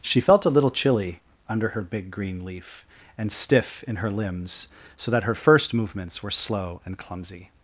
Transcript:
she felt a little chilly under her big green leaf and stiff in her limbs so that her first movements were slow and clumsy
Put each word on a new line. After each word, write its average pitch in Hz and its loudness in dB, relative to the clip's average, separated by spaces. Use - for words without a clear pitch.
she - 2
felt 196 6
a 180 4
little 139 4
chilly 101 0
under 110 -2
her 110 -4
big 95 -8
green 92 -8
leaf 92 -14
and 107 -4
stiff - 2
in 110 -6
her 104 -2
limbs 92 -4
so - -4
that 117 2
her 113 0
first 151 6
movements 101 -4
were 104 -6
slow 92 -4
and 92 -10
clumsy 90 -14